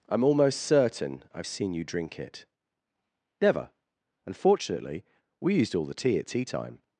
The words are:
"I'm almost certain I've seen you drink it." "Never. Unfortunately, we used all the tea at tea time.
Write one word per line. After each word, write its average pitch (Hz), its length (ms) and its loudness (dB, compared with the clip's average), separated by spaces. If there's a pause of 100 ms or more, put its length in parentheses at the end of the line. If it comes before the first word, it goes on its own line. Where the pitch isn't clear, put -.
"I'm 113 140 2
almost 143 380 4
certain 110 600 2 (100)
I've 82 140 -10
seen 98 280 -4
you 82 120 -4
drink 82 340 -6
it." - 260 -12 (960)
"Never. 123 300 2 (540)
Unfortunately, 87 800 0 (340)
we 196 160 0
used 123 200 2
all 82 100 0
the 71 100 -8
tea 113 240 0
at - 80 -6
tea 123 180 -4
time. 60 360 -8 (200)